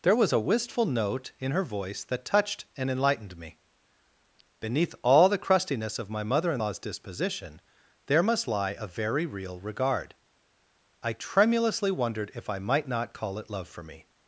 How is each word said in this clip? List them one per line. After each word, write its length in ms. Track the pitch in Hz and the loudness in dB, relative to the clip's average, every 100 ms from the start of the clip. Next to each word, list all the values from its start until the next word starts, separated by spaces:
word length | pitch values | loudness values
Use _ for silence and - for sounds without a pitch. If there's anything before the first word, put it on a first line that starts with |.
There 120 | 170 | 4
was 180 | 233 185 | 4 4
a 60 | 123 | 4
wistful 480 | 110 233 - - 208 | 2 0 0 -2 0
note 440 | 120 104 127 - _ | 2 0 -2 -6 _
in 140 | 131 | -2
her 120 | 160 | -2
voice 400 | 151 104 95 101 | -2 -4 -4 -6
that 220 | - 127 | -6 -6
touched 400 | - 208 208 - - | 2 2 2 -8 -10
and 140 | - 131 | -6 -4
enlightened 480 | 131 139 127 101 85 | 2 2 0 -6 -12
me. 220 | 80 - _ _ _ _ _ _ _ _ _ _ | -14 -16 _ _ _ _ _ _ _ _ _ _
Beneath 360 | 110 127 - - | -2 0 0 0
all 260 | 120 139 190 | 6 8 8
the 80 | 196 | 4
crustiness 640 | - 190 - 123 110 - | 2 2 2 -4 -4 -6
of 100 | 101 | -6
my 140 | 107 | -4
mother 280 | 107 139 175 | 0 0 0
in 80 | 131 | -2
law's 220 | 107 98 | -2 -4
disposition 840 | 110 - 107 92 190 - 87 80 _ _ _ _ - | -8 -10 -10 -4 -4 -4 -12 -16 _ _ _ _ 2
there 160 | 147 | 4
must 260 | 202 233 - | 4 0 0
lie 280 | 104 98 101 | 0 0 -2
a 80 | 104 | -6
very 400 | 85 110 135 165 | -2 0 0 -2
real 320 | 98 92 90 | -6 -8 -8
regard 560 | 101 107 131 110 - - _ _ _ _ _ _ _ _ | -8 -2 0 0 -4 -18 _ _ _ _ _ _ _ _
I 120 | 117 | -6
tremulously 760 | 113 - - 226 233 226 214 196 | -6 0 4 4 4 2 0 -2
wondered 400 | 170 117 107 104 117 | 0 0 -2 -6 -6
if 120 | - | -6
I 120 | 98 | -6
might 260 | 101 143 131 | 0 0 0
not 260 | 120 117 | -4 -4
call 260 | - 104 98 | -6 -6 -6
it 120 | - | -6
love 160 | 98 87 | -8 -8
for 160 | - | -12
me. 260 | 80 76 _ _ | -14 -16 _ _